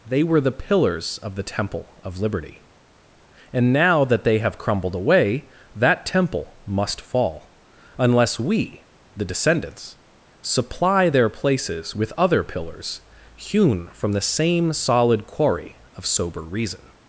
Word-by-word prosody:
They 130 +6 +1
were 165 -2 +3
the 135 -1 +1
pillars 120 - 0
of 105 -3 -10
the 100 - -5
temple 100 -1 -6
of 95 -1 -10
liberty; 105 -7 -5 0.8
and 125 0 +3
now 155 +2 +5
that 120 -4 +1
they 110 -1 +3
have 110 -4 -2
crumbled 95 -3 -2
away, 105 +8 +2 0.3
that 120 +4 +3
temple 185 -2 -1
must 100 0 -2
fall, 120 -12 -4 0.4
unless 120 -1 +3
we, 215 - -2 0.3
the - - -4
descendants, - - -1 0.4
supply 185 0 +2
their 130 -8 +4
places 130 - -2
with 110 +1 -3
other 180 -1 +3
pillars 80 0 -8 0.3
hewn 120 - +1
from 105 +4 -4
the 100 -1 -1
same 165 +8 +2
solid 120 -6 +3
quarry - - -1 0.2
of - - -13
sober 85 -1 0
reason. 95 +3 -7
120 Hz, 135 wpm, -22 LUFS, 100-150 Hz, 0.8 s, now